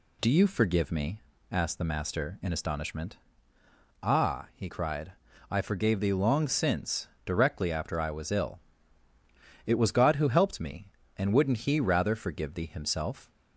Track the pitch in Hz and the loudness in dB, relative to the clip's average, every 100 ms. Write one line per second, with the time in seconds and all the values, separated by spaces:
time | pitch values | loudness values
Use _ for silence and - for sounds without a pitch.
0 | _ _ 113 156 196 - 101 85 78 80 | _ _ 2 4 4 4 4 4 2 0
1 | 73 107 - _ _ 95 82 - 85 76 | -2 -6 -14 _ _ -2 -2 -2 -2 -2
2 | 76 - 76 95 95 82 - 73 76 80 | -4 -4 -4 -4 -4 -4 -4 -4 -6 -6
3 | - - _ _ _ _ _ _ _ _ | -8 -12 _ _ _ _ _ _ _ _
4 | 101 151 110 65 - _ 92 - 82 73 | -2 0 0 -4 -12 _ -10 -4 -4 -4
5 | 85 - _ - - 98 - 98 107 104 | -8 -16 _ -20 -4 -4 -2 0 2 2
6 | 101 95 101 147 151 - 156 90 - - | 2 2 2 2 0 0 0 -2 -4 -8
7 | - _ - 90 139 - 90 80 78 82 | -8 _ -4 2 2 0 -2 -2 -2 -4
8 | 80 76 78 101 76 - _ _ _ _ | -2 -4 -2 -2 -2 -6 _ _ _ _
9 | _ _ _ _ - - - 113 113 - | _ _ _ _ -20 -12 -2 2 4 6
10 | 131 147 147 135 190 - 76 - 98 _ | 4 4 2 2 2 -2 -8 -8 -16 _
11 | _ - 98 113 139 120 - 151 104 87 | _ -4 2 2 2 0 0 0 4 2
12 | 92 107 92 73 76 85 82 85 73 82 | 2 0 -4 -4 -4 -4 -8 -6 -4 -2
13 | 80 135 - _ _ | -4 -6 -16 _ _